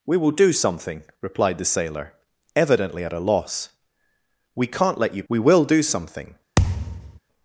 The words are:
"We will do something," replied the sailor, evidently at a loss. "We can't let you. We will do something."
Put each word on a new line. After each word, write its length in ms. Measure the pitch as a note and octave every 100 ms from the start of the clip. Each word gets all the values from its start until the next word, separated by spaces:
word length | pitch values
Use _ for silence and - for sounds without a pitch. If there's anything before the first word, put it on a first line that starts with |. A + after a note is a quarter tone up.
"We 140 | - F3
will 140 | D3+
do 200 | D3 G3
something," 520 | - G#2 E2+ - D#2 - _
replied 380 | G2 - G2 F2+
the 60 |
sailor, 480 | F2+ G2 E2 D2+ D2+ _ _ _ _
evidently 500 | D3 D#3+ A#2 F#2+ E2
at 80 | E2+
a 60 | E2+
loss. 500 | F#2 G2 - - - _ _ _ _ _ _ _ _
"We 100 | -
can't 320 | B2 - F#3+ D3+
let 160 | A2
you. 100 | G2 -
We 100 | A#2
will 240 | A#2+ F3+
do 180 | C#3+ D#3+
something." 540 | C#3+ F#2 E2+ - - - _ - - - - - - - _ _